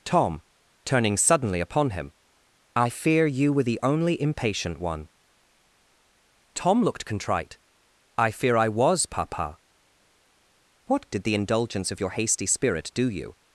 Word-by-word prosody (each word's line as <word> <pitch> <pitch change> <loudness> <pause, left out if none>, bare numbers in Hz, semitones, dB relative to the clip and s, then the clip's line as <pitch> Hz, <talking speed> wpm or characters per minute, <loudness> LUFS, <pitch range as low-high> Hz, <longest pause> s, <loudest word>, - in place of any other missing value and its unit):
Tom," - - +1 0.4
turning 110 -6 +2
suddenly 115 - +4
upon 140 - 0
him, 70 -7 -9 0.6
"I 120 0 +3
fear 160 +6 +3
you 145 0 +1
were 140 -1 +2
the 120 -3 -2
only 160 +6 +1
impatient 110 - -2
one." 80 -3 -6 1.5
Tom 195 +7 +3
looked 220 - -1
contrite. 105 -4 -4 0.6
"I 115 -1 +3
fear 120 +4 +1
I 110 0 +4
was, 130 - +3
papa." - - -6 1.3
"What 275 +2 -2
did 105 -2 -5
the 110 -2 +1
indulgence 105 -2 -1
of - - -8
your 95 -2 -3
hasty 110 -3 +1
spirit - - +1
do 125 +1 0
you?" 90 -8 -9
115 Hz, 135 wpm, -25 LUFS, 100-145 Hz, 1.5 s, suddenly